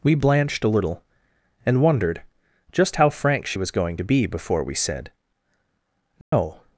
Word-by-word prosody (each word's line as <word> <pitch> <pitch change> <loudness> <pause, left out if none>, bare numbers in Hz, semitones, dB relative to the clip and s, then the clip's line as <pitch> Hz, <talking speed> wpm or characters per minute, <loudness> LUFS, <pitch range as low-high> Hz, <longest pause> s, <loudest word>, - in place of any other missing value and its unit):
We 150 +3 +5
blanched 145 0 +2
a 110 - +3
little 90 -5 -1 0.6
and 130 +3 +3
wondered 115 - +2 0.5
just 185 +1 +1
how 150 -1 +6
frank 145 -2 0
she 95 - -4
was 95 -2 -3
going 85 -3 -3
to 90 - -6
be 130 +3 +2
before - - -3
we - - -8
said - - -3 1.1
"No." - - -3
130 Hz, 160 wpm, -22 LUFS, 95-145 Hz, 1.1 s, how